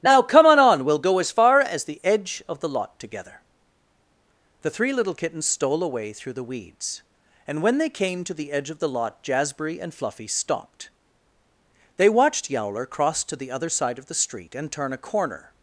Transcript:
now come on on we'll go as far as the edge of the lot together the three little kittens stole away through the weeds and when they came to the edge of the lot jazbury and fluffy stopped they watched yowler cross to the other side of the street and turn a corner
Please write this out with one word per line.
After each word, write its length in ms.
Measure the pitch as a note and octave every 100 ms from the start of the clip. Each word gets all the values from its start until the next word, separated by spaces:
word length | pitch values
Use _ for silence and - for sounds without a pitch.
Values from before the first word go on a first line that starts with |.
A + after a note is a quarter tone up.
now 200 | C4 C4+
come 240 | B3+ D4+ D#4+
on 100 | D4
on 260 | C4 D#3+
we'll 140 | C3 D3+
go 220 | F3 F#3
as 100 | F3
far 320 | - A#3 C#4
as 260 | C4+ E3+
the 140 | - D3+
edge 360 | F3+ G#3+ F#3 - -
of 140 | D#3
the 80 | E3
lot 320 | C3 F#2+ _
together 420 | A2 G#2 - - _ _ _ _ _ _ _ _ _ _ _ _
the 100 | D#3
three 220 | - B3+
little 220 | C4+ G3
kittens 320 | D#3+ E3 E3 D#3
stole 360 | - C#3 D#3
away 300 | F3 B2 G#2+
through 220 | G#2+ C3
the 100 | B2
weeds 580 | A#2+ B2+ F2 _ - - _ _ _ _ -
and 140 | D3+
when 160 | G3 C4+
they 100 | D#4+
came 340 | - F#3+ F3+
to 120 | F3
the 180 | D#3 C#3+
edge 180 | C#3+ C#3+
of 80 | D#3
the 100 | D#3
lot 360 | B2+ A2+ -
jazbury 580 | - C3 C#3+ - D#3 E3+
and 100 | F3
fluffy 360 | - A2+ - G#2+
stopped 600 | - - B2 - _ - _ _ _ _ _ _ _ _ _ _ -
they 120 | G3+
watched 400 | A3+ D4 - -
yowler 380 | C3 G#2 G#2 B2+
cross 380 | - D3 D#3+
to 100 | -
the 160 | C#3 C3
other 180 | C3 E3
side 300 | - B2+ B2
of 80 | C3
the 80 |
street 400 | D#3+ - A2 E2+
and 160 | B2+ D3+
turn 220 | D3+ C#3
a 40 | C3
corner 540 | - G#3 D#3+ F2 - _